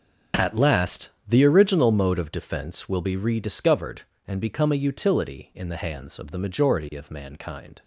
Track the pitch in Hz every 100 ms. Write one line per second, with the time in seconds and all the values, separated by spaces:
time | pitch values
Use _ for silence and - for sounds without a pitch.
0 | _ _ _ - 92 110 143 107 90 -
1 | - _ - 120 143 170 202 180 120 104
2 | 95 87 78 85 - 78 76 - - 92
3 | 92 95 110 113 101 - 165 143 71 55
4 | - _ - 95 110 - 151 143 139 139
5 | 202 139 76 69 - - 90 82 87 71
6 | 69 - - 90 95 90 143 92 76 73
7 | - 76 69 71 - 69 57 -